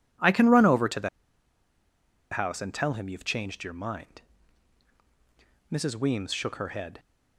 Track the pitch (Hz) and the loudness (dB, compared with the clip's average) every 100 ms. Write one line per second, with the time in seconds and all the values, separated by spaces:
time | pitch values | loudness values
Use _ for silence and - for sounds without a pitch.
0 | _ _ 170 190 233 240 208 123 117 - | _ _ 2 6 6 8 8 6 2 -2
1 | 101 _ _ _ _ _ _ _ _ _ | -6 _ _ _ _ _ _ _ _ _
2 | _ _ _ - 95 - 98 - 147 113 | _ _ _ -6 -6 -6 -10 -4 -4 -4
3 | 95 90 - 117 101 - 92 85 107 104 | -8 -10 -8 -6 -8 -10 -12 -8 -8 -8
4 | - - _ _ _ _ _ _ _ _ | -14 -20 _ _ _ _ _ _ _ _
5 | _ _ _ _ _ _ _ 151 151 113 | _ _ _ _ _ _ _ -4 -4 -2
6 | 139 117 95 - 117 - 98 104 85 90 | -2 -2 -4 -6 -6 -6 -8 -8 -10 -14
7 | _ _ _ | _ _ _